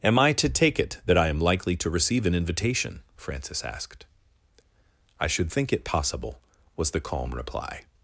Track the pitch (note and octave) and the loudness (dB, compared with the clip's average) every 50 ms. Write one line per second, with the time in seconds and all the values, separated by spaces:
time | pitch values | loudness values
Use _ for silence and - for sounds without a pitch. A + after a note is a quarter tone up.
0 | - G#2+ A#2 B2+ C3+ D3+ D3 - - C#3+ - - E3 D#3 - - - - - - | 4 4 6 6 6 4 4 2 0 0 4 4 4 4 4 0 -2 -2 -4 -8
1 | - - F2+ F2 E2 D#2+ D2+ D2+ E2 F2 F#2 F#2+ - F#2 F2+ E2+ - E2+ D#2+ E2+ | 0 4 4 4 4 2 2 2 2 2 2 2 0 -2 -2 -2 -2 -2 0 0
2 | - - A#2 B2 G#2+ F2+ F2 F2 E2+ E2 E2+ F2 G2+ A#2+ B2+ - - A2 - - | 0 2 0 2 2 2 2 2 0 -2 -2 0 -2 0 0 -2 -4 -6 -8 -12
3 | - _ _ - - - C#2 C2+ - - - - - A#1+ - - - - - - | -18 _ _ -12 -10 -8 -8 -8 -10 -8 -8 -8 -8 -6 -8 -10 -12 -12 -14 -20
4 | - _ _ _ _ _ _ _ _ _ _ - _ _ _ _ _ _ _ _ | -20 _ _ _ _ _ _ _ _ _ _ -20 _ _ _ _ _ _ _ _
5 | _ _ _ _ D2 E2+ - - F2+ D#2 - C#3 C#3 C3 - - - - - D#2 | _ _ _ _ -2 0 2 0 0 0 2 0 0 2 0 -2 0 0 0 0
6 | C#2+ - - - - A1 - - _ _ _ _ _ _ _ - E2 - - D#2 | 0 0 -4 -4 -8 -8 -10 -12 _ _ _ _ _ _ _ -4 -2 0 -2 -2
7 | - - - C2+ B1 B1+ B1 A#1+ B1 - - - - - - - - _ _ _ | -2 -2 -4 -4 -4 -4 -6 -6 -8 -6 -6 -6 -6 -6 -10 -12 -16 _ _ _